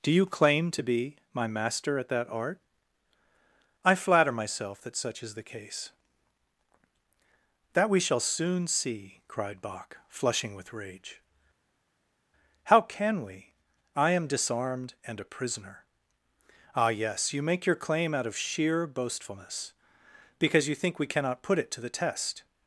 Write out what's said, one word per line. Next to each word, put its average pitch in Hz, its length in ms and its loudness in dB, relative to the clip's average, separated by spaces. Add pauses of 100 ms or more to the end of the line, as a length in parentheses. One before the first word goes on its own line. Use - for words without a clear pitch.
"Do 147 80 2
you 180 140 6
claim 160 460 4
to 131 120 -4
be 123 340 0 (140)
my 120 160 -2
master 113 520 -2
at - 100 -6
that 120 180 -2
art?" 123 320 -6 (1300)
"I 185 80 8
flatter 170 380 6
myself 107 500 -6
that 117 140 -12
such - 260 -6
is 110 140 -12
the 107 80 -10
case." - 480 -12 (1800)
"That 196 160 4
we 196 100 4
shall 135 200 2
soon 175 460 -2
see," 107 600 -4
cried 101 340 -6
Bach, 95 360 -12 (120)
flushing 113 460 0
with 95 180 -16
rage. 98 480 -14 (1400)
"How 220 160 8
can 208 420 -2
we? 95 300 -14 (420)
I 151 160 4
am 170 160 2
disarmed 127 680 -2 (100)
and 107 160 -8
a 98 40 -10
prisoner." 104 600 -8 (920)
"Ah, 117 140 4
yes, 107 440 -2
you 143 80 -2
make 175 240 -2
your 175 120 4
claim 160 360 0
out 127 140 0
of 110 100 -6
sheer 160 480 0
boastfulness, 120 840 -8 (680)
because 151 300 4
you 147 80 0
think - 240 -2
we 143 80 0
cannot 135 360 0
put 190 160 2
it - 120 -4
to 123 100 -10
the 120 100 -6
test!" - 520 -4 (240)